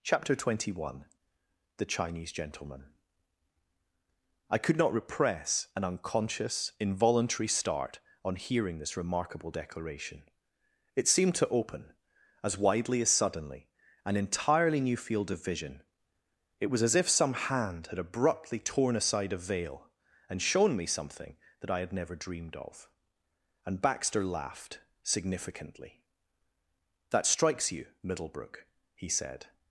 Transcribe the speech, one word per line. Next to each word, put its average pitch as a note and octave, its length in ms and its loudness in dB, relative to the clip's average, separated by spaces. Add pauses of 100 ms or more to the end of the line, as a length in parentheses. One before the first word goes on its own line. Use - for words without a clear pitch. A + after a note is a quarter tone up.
CHAPTER - 320 2
twenty G#2+ 460 -2
one C2+ 240 -8 (720)
THE G#2 80 0
CHINESE E2 460 -4
GENTLEMAN D2 540 -8 (1600)
I A2 80 2
could D#3+ 180 2
not D#3 160 4
repress G#2+ 840 0
an G2+ 80 0
unconscious, A2 960 -2
involuntary A2+ 680 4
start D2 520 -2 (260)
on F#2+ 100 0
hearing F#2+ 440 0
this D2 180 -6
remarkable E2+ 540 -4
declaration; D#2 720 -8 (720)
it C3 120 2
seemed F#3 280 6
to C#3+ 140 4
open, - 440 -2 (480)
as G2+ 160 -2
widely A2+ 460 2
as G#2+ 80 4
suddenly, D#2 560 0 (360)
an G2+ 120 2
entirely D3+ 640 4
new B2 180 2
field G#2 320 -2
of F#2 160 -4
vision; D2+ 380 -6 (760)
it A#2+ 120 0
was A#2 100 2
as A2+ 140 4
if F3+ 120 4
some C#3 260 4
hand G#2 580 -2
had F2 80 -4
abruptly A#2 580 0
torn B2+ 380 0
aside G2+ 360 0
a G2 60 -2
veil F2 540 -6 (400)
and F#2 100 -4
shown F#3+ 340 4
me E2+ 120 -2
something C#2+ 500 -6 (220)
that - 100 -8
I F#2 100 0
had F2+ 140 -6
never F2+ 220 -4
dreamed E2+ 400 -10
of. - 340 -14 (800)
And F#2+ 160 -2
Baxter A#2+ 420 0
laughed, D#2+ 540 -6 (240)
significantly. - 1000 -6 (1040)
"That A2+ 160 4
strikes - 440 2
you, D#2+ 180 -8 (120)
Middlebrook?" D#2+ 640 -6 (300)
he F#2 120 -10
said. - 420 -4 (220)